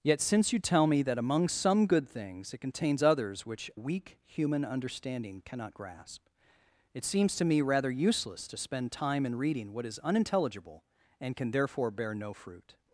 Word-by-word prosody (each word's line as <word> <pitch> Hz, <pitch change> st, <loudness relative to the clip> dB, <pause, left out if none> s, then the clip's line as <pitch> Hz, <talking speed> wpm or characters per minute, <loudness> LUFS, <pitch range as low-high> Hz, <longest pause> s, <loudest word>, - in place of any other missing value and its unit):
Yet 150 Hz, 0 st, +4 dB
since 210 Hz, +6 st, +4 dB
you 240 Hz, -, +3 dB
tell 165 Hz, -6 st, +4 dB
me 145 Hz, -2 st, +4 dB
that 125 Hz, -3 st, -1 dB
among 145 Hz, +8 st, +2 dB
some 200 Hz, +5 st, +4 dB
good 165 Hz, -9 st, +3 dB
things 95 Hz, -4 st, -11 dB
it -, -, -12 dB
contains 140 Hz, +2 st, -1 dB
others 110 Hz, -12 st, +3 dB
which 110 Hz, -1 st, -8 dB
weak 155 Hz, -, -7 dB
human 150 Hz, -2 st, -1 dB
understanding 125 Hz, -6 st, -6 dB
cannot 110 Hz, -1 st, -10 dB
grasp, 95 Hz, -5 st, -14 dB, 0.7 s
it -, -, -10 dB
seems 200 Hz, -1 st, +2 dB
to 175 Hz, -, +1 dB
me 155 Hz, -2 st, +4 dB
rather 135 Hz, -1 st, +2 dB
useless 180 Hz, -, 0 dB
to -, -, -13 dB
spend 125 Hz, -3 st, -5 dB
time 140 Hz, -2 st, -1 dB
in 120 Hz, -2 st, -3 dB
reading 125 Hz, -6 st, -3 dB
what 120 Hz, +1 st, -6 dB
is 110 Hz, -2 st, -8 dB
unintelligible 185 Hz, -, -1 dB, 0.3 s
and 130 Hz, 0 st, -6 dB
can 125 Hz, -4 st, -4 dB
therefore 135 Hz, -3 st, 0 dB
bear 110 Hz, 0 st, -5 dB
no 105 Hz, -1 st, -8 dB
fruit. 90 Hz, -2 st, -19 dB
135 Hz, 180 wpm, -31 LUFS, 115-155 Hz, 0.7 s, Yet